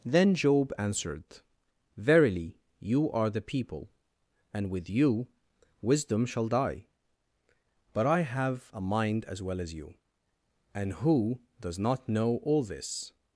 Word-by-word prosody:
Then 180 Hz, +10 st, +6 dB
Job 140 Hz, -4 st, +3 dB
answered: 105 Hz, +1 st, -3 dB, 0.7 s
"Verily 105 Hz, -, +4 dB, 0.2 s
you 135 Hz, -, +1 dB
are 110 Hz, -1 st, +1 dB
the 110 Hz, +1 st, -4 dB
people, 105 Hz, -, -6 dB, 0.6 s
And 100 Hz, -2 st, -4 dB
with 90 Hz, -2 st, -6 dB
you 125 Hz, +1 st, +3 dB, 0.5 s
wisdom 125 Hz, -2 st, +2 dB
shall 120 Hz, -2 st, -2 dB
die! -, -, -1 dB, 1.1 s
But 110 Hz, +5 st, +2 dB
I 165 Hz, +4 st, +4 dB
have 130 Hz, -3 st, -3 dB
a -, -, -9 dB
mind 110 Hz, +2 st, 0 dB
as 95 Hz, 0 st, -9 dB
well 95 Hz, -1 st, -5 dB
as 85 Hz, -2 st, -8 dB
you, 75 Hz, -2 st, -13 dB, 0.8 s
And 100 Hz, -1 st, -4 dB
who 125 Hz, -5 st, +2 dB, 0.2 s
does 90 Hz, -7 st, -7 dB
not 130 Hz, +5 st, -1 dB
know 110 Hz, +2 st, +1 dB
all 150 Hz, +3 st, +1 dB
this? 110 Hz, -, -7 dB
115 Hz, 135 wpm, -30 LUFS, 100-135 Hz, 1.1 s, Then